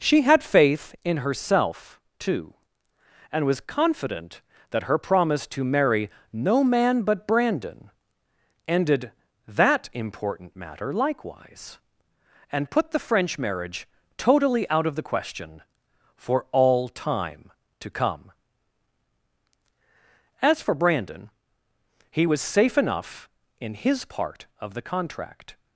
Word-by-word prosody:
She 305 0 +6
had 305 +3 +7
faith 145 +1 +4
in 175 -1 0
herself, 140 -3 -1 0.2
too, - - -4 0.8
and 155 -1 -1
was 135 -2 0
confident 295 - -2 0.3
that - - -3
her - - +4
promise 160 -4 +1
to 135 - -5
marry 125 -6 +2 0.2
no 205 - +2
man 245 -1 +3
but 210 0 -1
Brandon 225 - -1 0.8
ended 150 -8 +1 0.4
that - - +3
important 105 -5 -7
matter 85 -5 -9
likewise, 275 +7 -5 0.7
and 145 0 -3
put 320 +1 +1
the 305 - -2
French 185 -7 +1
marriage 90 -9 -5 0.3
totally 255 -4 +3
out 160 +1 +2
of 155 - -2
the 155 - -7
question 80 -1 -6 0.5
for 130 +1 -2
all 130 -1 +4
time - - -6 0.3
to - - -11
come. - - -3 2.1
As 300 +4 +4
for - - 0
Brandon, 160 - 0 0.8
he 165 - +1
was 155 -4 +1
safe 230 +7 +4
enough 285 - -2 0.3
in - - -8
his 265 0 -1
part - - -7 0.2
of - - -10
the - - -7
contract. 180 -4 -8
160 Hz, 120 wpm, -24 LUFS, -, 2.1 s, had